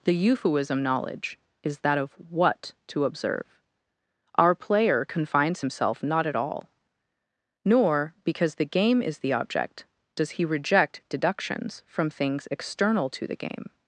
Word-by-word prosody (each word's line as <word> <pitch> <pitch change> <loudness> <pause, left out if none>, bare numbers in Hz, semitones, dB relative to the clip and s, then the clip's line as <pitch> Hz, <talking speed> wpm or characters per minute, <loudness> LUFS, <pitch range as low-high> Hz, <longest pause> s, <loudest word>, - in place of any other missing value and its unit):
The 175 - +4
euphuism 150 - +2
knowledge 130 -1 -2 0.2
is 145 -2 -5
that 145 0 +3
of 140 0 -5
what 175 0 0
to - - -1
observe. - - -3 0.9
Our 175 +1 +6
player 210 +4 +3
confines 155 +1 +1
himself 130 -4 -2
not 160 +3 +1
at 155 - -1
all; - - -4 1.0
nor, 160 -9 +4
because 165 -2 0
the 155 - 0
game 215 +11 +3
is 155 -9 -4
the 135 0 -1
object, - - -3 0.3
does 155 0 -1
he 175 - -1
reject 155 +1 +3
deductions 200 - -3
from 170 -4 -2
things 140 -1 -3
external 200 +4 0
to - - -7
the - - -5
game. - - -9
160 Hz, 145 wpm, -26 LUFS, 145-185 Hz, 1.0 s, Our